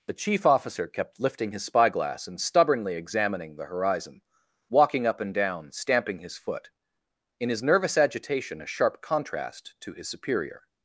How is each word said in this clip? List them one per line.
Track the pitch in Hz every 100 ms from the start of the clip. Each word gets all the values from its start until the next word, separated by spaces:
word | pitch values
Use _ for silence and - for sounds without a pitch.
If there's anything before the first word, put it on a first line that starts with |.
| -
The |
chief | - - 202
officer | 165 135 120 - 85
kept | - 92 -
lifting | 131 - 110
his | 104
spyglass | - 117 113 90 73 65 -
and | 90
stubbornly | - 170 147 127 98
examining | 85 85 107 104 95 80 76
the | 73
horizon, | 90 98 90 76 65 _ _ _ _ _
walking | 131 151 139 117
up | -
and | 101
down, | 98 98 87 73
stamping | - - 123 110 90
his | 85 -
foot, | - 78 - _ _ _ _ _ _ _
in | 120
his | 110
nervous | 131 190 185 -
agitation | 143 117 - 135 - 78
a | -
sharp | - 160 -
contrast | - 151 143 78 62 - - _
to | -
his | 87 82
superior. | - - 113 69 - _ _